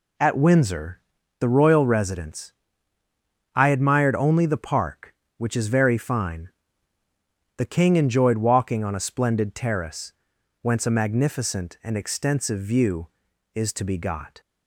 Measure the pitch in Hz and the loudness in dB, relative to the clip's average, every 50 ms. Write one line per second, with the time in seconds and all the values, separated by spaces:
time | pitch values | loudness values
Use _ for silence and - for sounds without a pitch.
0 | _ _ _ _ 147 151 - 131 143 170 175 170 135 98 90 76 76 85 92 _ | _ _ _ _ 0 0 2 2 4 6 6 6 4 2 -2 -6 -8 -10 -12 _
1 | _ _ _ _ _ _ _ _ 123 120 123 135 147 156 160 151 139 123 117 107 | _ _ _ _ _ _ _ _ -2 2 4 4 6 6 6 4 4 2 2 0
2 | 104 92 95 87 80 78 - - - - _ _ _ _ _ _ _ _ _ _ | 0 -2 -4 -8 -10 -12 -12 -16 -18 -18 _ _ _ _ _ _ _ _ _ _
3 | _ _ _ _ _ _ _ _ _ _ _ 127 135 143 143 131 139 139 143 147 | _ _ _ _ _ _ _ _ _ _ _ 2 2 4 4 2 2 2 4 4
4 | 143 139 117 87 139 151 160 170 170 156 151 - - - 151 127 92 73 - _ | 2 2 2 2 0 2 2 2 2 0 -2 -4 -4 -2 -2 -2 -2 -2 -8 _
5 | - - _ _ _ _ _ _ 117 113 - 123 110 104 123 131 135 127 120 113 | -20 -20 _ _ _ _ _ _ -8 -4 -4 -4 -2 0 2 2 2 2 2 0
6 | - - 127 113 98 85 82 82 82 - _ _ _ _ _ _ _ _ _ _ | -2 -4 -4 -2 -2 -4 -6 -10 -14 -16 _ _ _ _ _ _ _ _ _ _
7 | _ _ _ _ _ _ _ _ _ _ _ - 123 - - 170 175 180 180 170 | _ _ _ _ _ _ _ _ _ _ _ -8 -8 -4 0 2 2 4 4 4
8 | 151 131 113 131 127 123 117 110 107 117 123 127 120 - 123 110 107 101 101 95 | 2 2 2 2 4 4 2 2 2 4 2 2 2 0 -4 -4 -4 -4 -4 -6
9 | - - _ - 123 120 113 107 107 101 - - - 120 107 95 85 80 - - | -8 -8 _ -2 0 0 0 0 -2 -4 -6 -6 -6 -4 -4 -4 -6 -8 -12 -14
10 | - - _ _ _ _ _ _ _ _ _ _ - 120 120 113 - 120 113 113 | -16 -16 _ _ _ _ _ _ _ _ _ _ -2 -2 -2 0 0 0 0 0
11 | 107 107 107 120 139 147 - - 117 - - 98 87 85 - _ - 113 113 104 | 0 0 0 0 0 0 -2 -4 -6 -6 -6 -6 -8 -8 -12 _ -10 -6 -6 -6
12 | 95 - - - - 143 143 131 - - 110 98 98 101 117 127 127 104 90 82 | -6 -6 -8 -4 -2 -2 -2 -2 -2 -4 -4 -4 -4 -2 0 0 2 0 0 -4
13 | 85 _ _ _ _ _ _ _ _ _ _ 110 110 107 - - 101 92 95 87 | -8 _ _ _ _ _ _ _ _ _ _ -6 -6 -4 -4 -6 -6 -4 -4 -4
14 | 85 95 82 76 73 - _ - _ _ _ _ _ | -4 -6 -6 -6 -10 -16 _ -20 _ _ _ _ _